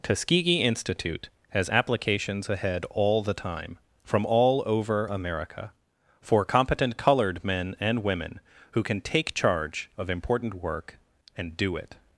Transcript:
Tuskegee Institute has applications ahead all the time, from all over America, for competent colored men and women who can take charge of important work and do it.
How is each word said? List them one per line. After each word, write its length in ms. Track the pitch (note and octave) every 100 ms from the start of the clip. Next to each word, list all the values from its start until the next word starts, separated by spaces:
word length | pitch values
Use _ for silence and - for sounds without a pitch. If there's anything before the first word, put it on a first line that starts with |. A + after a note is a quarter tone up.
Tuskegee 600 | - G2+ - F3 F3 C3+
Institute 640 | A#2 A2+ - - F2 E2 - _ _
has 200 | G#2 F2+
applications 840 | A2+ B2 A#2 - G2+ - G2 G2+
ahead 360 | G2 G2 F2+ -
all 320 | - G2+ A2
the 140 | G#2
time, 440 | G2 F#2 E2 E2 F2 _ _
from 200 | - G#2+
all 380 | G#2+ A2+ B2+ C3+
over 420 | - A2 A2 G#2 G#2+
America, 680 | G2 F2 E2 D#2 - - _ _ _ _ _
for 240 | - A2
competent 520 | F#2+ B2 C3 D#3 B2+ A2+
colored 460 | - C3+ G2+ F2
men 320 | G2 F#2 F2+ -
and 240 | G#2 A#2+
women 340 | G2+ F2+ D#2+ - _ - -
who 120 | A#2
can 160 | G#2 G#2
take 340 | - D#3+ D#3
charge 560 | - A#2 F2 D2+ - - -
of 120 | F#2
important 460 | F2+ - B2 A#2+
work 440 | F#2+ E2+ D#2+ - - _ _ - -
and 200 | F2 D#2+
do 180 | G2
it. 220 | E2 - - _